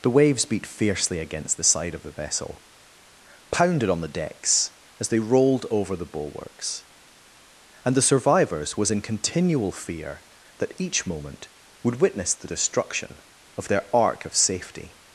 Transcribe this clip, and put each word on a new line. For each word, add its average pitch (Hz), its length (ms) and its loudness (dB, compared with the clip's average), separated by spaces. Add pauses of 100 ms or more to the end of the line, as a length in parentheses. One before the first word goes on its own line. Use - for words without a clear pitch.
The 127 100 2
waves 143 340 6
beat 107 200 -2
fiercely 95 540 0
against 78 380 -6
the 82 60 -6
side 80 300 2
of 78 100 -12
the 76 80 -12
vessel, - 520 -8 (880)
pounded 170 400 2
on 85 120 2
the 80 60 -6
decks - 640 -2 (280)
as 107 80 -4
they 113 120 2
rolled 131 500 4
over 98 260 0
the 85 100 -8
bulwarks; - 800 -8 (1000)
and 127 120 2
the 135 100 4
survivors 135 720 2
was 104 140 0
in 104 100 0
continual 120 680 0
fear 78 540 -10 (340)
that - 200 -4
each 185 280 -4
moment 73 420 -8 (320)
would 120 200 2
witness - 320 0
the - 140 -8
destruction - 720 -4 (340)
of - 120 -8
their 98 280 2
ark - 300 2
of - 100 -8
safety. - 640 -4 (160)